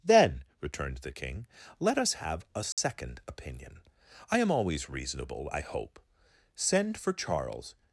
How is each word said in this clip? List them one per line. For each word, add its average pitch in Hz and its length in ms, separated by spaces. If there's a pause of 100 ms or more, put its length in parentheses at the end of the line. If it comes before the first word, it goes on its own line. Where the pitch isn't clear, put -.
"Then," 165 400 (180)
returned 69 360
the 67 140
King, 73 340 (340)
"let 269 200
us 254 140
have 80 300 (120)
a 107 80
second - 640
opinion. - 540 (480)
I 220 80
am 226 120
always 95 380
reasonable, 65 640
I 76 80
hope. - 400 (560)
Send 208 420
for 190 160
Charles 64 640 (180)